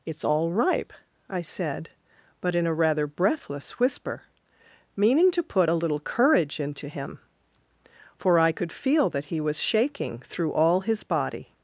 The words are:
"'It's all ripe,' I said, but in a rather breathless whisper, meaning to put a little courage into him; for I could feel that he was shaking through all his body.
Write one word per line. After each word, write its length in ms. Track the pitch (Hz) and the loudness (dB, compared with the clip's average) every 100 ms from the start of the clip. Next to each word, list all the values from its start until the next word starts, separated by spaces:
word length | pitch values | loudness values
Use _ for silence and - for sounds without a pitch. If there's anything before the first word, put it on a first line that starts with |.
"'It's 180 | - 156 | -8 -4
all 260 | 113 151 165 | 0 0 0
ripe,' 440 | 180 330 - - - _ _ _ | 0 0 0 -4 -18 _ _ _
I 120 | 190 | -8
said, 480 | 170 - 165 151 165 _ _ _ _ _ | -6 -4 -4 -4 -8 _ _ _ _ _
but 140 | 180 | -2
in 100 | 175 | 0
a 80 | 170 | 0
rather 320 | 160 160 151 | 2 2 2
breathless 760 | 147 - 190 302 - 143 - - | -2 0 0 0 -6 -8 -8 -2
whisper, 440 | 254 - - 117 _ _ _ _ _ _ _ | -2 0 -8 -8 _ _ _ _ _ _ _
meaning 360 | - 208 277 370 | 0 2 4 4
to 120 | 349 | 2
put 260 | - 196 165 | -2 2 2
a 80 | |
little 240 | 165 165 147 | 2 0 -2
courage 640 | - - 269 262 151 - | -4 2 4 4 0 -4
into 260 | 147 143 151 | -6 -6 -8
him; 300 | 151 143 147 _ _ _ _ _ _ _ - - _ | -8 -8 -10 _ _ _ _ _ _ _ -20 -20 _
for 220 | 190 170 | 2 4
I 140 | 165 | 4
could 200 | 165 170 | 0 -6
feel 360 | - 262 311 202 | -4 0 2 2
that 160 | 139 - | -2 -4
he 140 | 160 | -2
was 200 | 151 147 | -2 -2
shaking 580 | - 214 277 - 131 127 | 0 0 0 -2 -6 -6
through 340 | - - 165 | -10 -4 -2
all 280 | - 165 180 | 2 4 4
his 220 | 196 220 | 0 -4
body. 500 | - 160 131 - 139 _ | -2 -2 -2 -6 -14 _